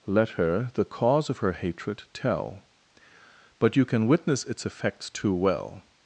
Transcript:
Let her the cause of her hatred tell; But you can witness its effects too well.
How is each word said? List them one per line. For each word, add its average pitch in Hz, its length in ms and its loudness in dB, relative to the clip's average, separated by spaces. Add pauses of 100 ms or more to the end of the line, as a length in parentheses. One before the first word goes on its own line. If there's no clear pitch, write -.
Let 107 240 2
her 95 440 0
the 104 120 0
cause 139 440 0
of 135 100 -6
her 98 120 0
hatred 92 520 -6 (100)
tell; 95 500 -4 (960)
But 113 160 4
you 131 100 6
can 113 220 2
witness 147 380 2
its - 200 -8
effects - 440 -6
too - 240 -2
well. 92 500 0 (220)